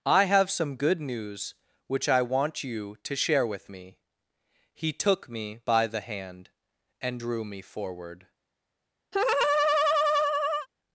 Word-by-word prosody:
'I 200 - +6
have 195 0 +4
some 155 -8 -2
good 155 +6 +2
news 110 -8 -6 0.3
which 135 +1 -1
I 130 - +6
want 135 +6 -1
you 105 -5 -7
to 140 - -4
share 140 -1 +3
with 105 -4 -7
me.' 95 -1 -16 0.7
He 160 -1 -3
took 195 +4 +1
me 110 -2 -8
by 115 -1 +4
the 110 -1 -5
hand 95 -3 -10 0.5
and 125 -1 -4
drew 120 -2 -4
me 100 -2 -10
forward. 90 -3 -10
115 Hz, 125 wpm, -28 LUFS, 100-140 Hz, 0.7 s, I